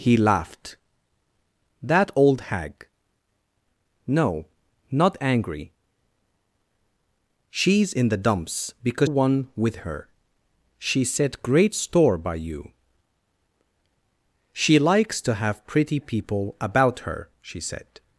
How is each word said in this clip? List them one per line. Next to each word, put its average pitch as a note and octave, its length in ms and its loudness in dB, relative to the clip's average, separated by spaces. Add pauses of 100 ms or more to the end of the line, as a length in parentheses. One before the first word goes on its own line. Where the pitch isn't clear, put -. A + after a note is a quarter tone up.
He A#2+ 160 4
laughed: G#2 600 0 (1040)
"That E3 320 2
old C#3 320 4
hag! D#2 400 -10 (1200)
No, A#2+ 380 0 (440)
not E3 300 0
angry. G#2+ 540 -2 (1800)
She's G3 420 0
in B2 160 0
the G#2+ 80 2
dumps G2 680 -2
because C3 280 0
one C3+ 540 0
with A2+ 260 -2
her. D#2 240 -10 (680)
She - 260 -2
set - 380 -2
great E3 320 2
store C3 440 2
by E2 180 -6
you. D#2+ 360 -10 (1800)
She D3+ 260 4
likes G3 440 2
to A#2+ 100 0
have G#2 320 -2
pretty D3+ 340 0
people G2+ 600 -6
about B2 380 2
her, - 300 -10 (120)
she - 180 -14
said. - 400 -12 (200)